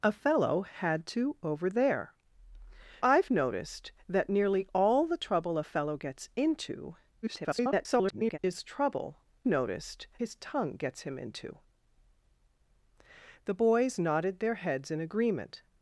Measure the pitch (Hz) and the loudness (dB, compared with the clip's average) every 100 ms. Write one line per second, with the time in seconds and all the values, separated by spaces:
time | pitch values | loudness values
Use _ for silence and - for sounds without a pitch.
0 | 214 208 285 302 156 165 196 - 175 160 | 2 2 2 4 4 2 -2 -4 -2 -2
1 | 165 233 262 - 165 151 180 214 269 131 | -2 -2 -2 -4 -4 -2 -2 2 2 0
2 | - _ _ - - - - - - - | -6 _ _ -20 -20 -18 -18 -20 -20 0
3 | 247 294 - 208 127 95 156 - - - | 6 6 6 2 2 0 -6 -12 -18 -20
4 | - 185 - 202 202 196 190 190 202 254 | -2 0 2 2 4 2 0 2 4 4
5 | 320 339 - 180 175 160 151 160 147 151 | 2 -2 0 0 2 -2 -2 -2 -2 -4
6 | 143 - - - 311 302 - - - 165 | -6 -10 -8 0 0 0 -4 -8 -10 -16
7 | _ _ 226 - 160 147 247 285 - 247 | _ _ -8 -4 -4 0 2 0 2 0
8 | 196 208 220 165 185 180 - - 277 - | 2 0 -2 0 -4 -4 -12 -2 -2 -2
9 | - 151 _ _ 254 147 123 92 - - | -8 -12 _ _ 0 2 0 -4 -8 -14
10 | - - 233 - - 294 196 95 135 - | -18 -8 -8 -8 -6 -2 -2 -4 -6 -6
11 | - 135 120 - - - _ _ _ _ | -10 -8 -10 -10 -12 -14 _ _ _ _
12 | _ _ _ _ _ _ _ _ _ _ | _ _ _ _ _ _ _ _ _ _
13 | - - - - - 196 226 226 254 220 | -20 -20 -20 -12 -6 2 4 6 2 2
14 | 165 156 185 185 220 208 175 135 135 156 | 2 2 0 -2 -2 -2 -2 -4 -2 -4
15 | 165 208 233 170 - - _ _ | -2 0 2 0 -6 -14 _ _